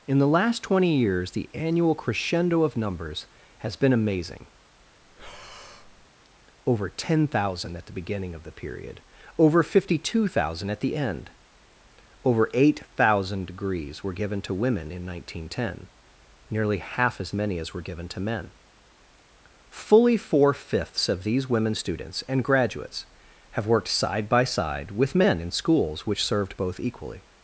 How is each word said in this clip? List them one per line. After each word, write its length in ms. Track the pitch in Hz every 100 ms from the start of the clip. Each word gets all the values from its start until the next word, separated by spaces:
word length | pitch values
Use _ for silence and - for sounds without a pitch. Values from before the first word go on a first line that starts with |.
| -
In 100 | 135
the 100 | 139
last 360 | 165 226 233
twenty 340 | - 190 185 147
years 340 | 110 90 90
the 180 | 110 -
annual 400 | - 160 170 170
crescendo 680 | 151 - 107 - 170 175 165
of 120 | 156
numbers 520 | 120 107 85 80 - - - - _
has 160 | 110
been 180 | - 135
amazing; 540 | 120 107 95 82 - - _ _ _ _ _ _ - - - - - - - - - - _ _ _ - _
over 240 | - 117 92
ten 380 | - - 160 151
thousand 480 | 110 101 92 87
at 120 | 85 -
the 120 | 95
beginning 360 | 90 101 92
of 100 | 82
the 80 | 82
period, 500 | - 76 60 60 - - - - -
over 240 | 156 165
fifty 380 | 151 196 - 160
two 300 | - 226 202
thousand 420 | - 78 82 98
at 80 | 107
the 160 | 135
end. 360 | 151 127 73 - - _ _ _ _ _ - _ -
Over 260 | 131 113 110
eight 320 | 123 147 147
thousand 640 | - - 113 104 95 98 90
degrees 520 | 92 98 90 71 -
were 120 | 98
given 280 | 90 104 101
to 120 | -
women 380 | 95 123 101 78
in 120 | 90
nineteen 440 | 90 87 - 85 80
ten, 400 | - 113 85 - _ _ _ _ _ -
nearly 280 | 110 107 98
half 420 | - - 123 -
as 140 | 92
many 260 | 101 104 87
as 140 | 80
were 160 | 90 85
given 180 | 85 87
to 120 | -
men. 320 | 101 113 90 - _ _ _ _ _ _ _ _ _ _ _
Fully 480 | - - 214 240 226
four 360 | - 151 143
fifths 560 | 131 - 107 78 - -
of 160 | 92
these 240 | 101 123 131
women 260 | 117 110
students 480 | 107 - 80 - -
and 220 | - 131
graduates 640 | 120 135 120 - - - - - - - -
have 160 | - 104
worked 220 | 117 -
side 400 | - 117 101 104
by 160 | 120
side 480 | 127 - 80 71 73
with 240 | 101 135 180
men 240 | 190 90
in 100 | 85
schools 560 | - - 160 82 78 -
which 160 | 101
served 320 | - 104 95
both 240 | - 92 92
equally. 460 | 120 - 64 73 - _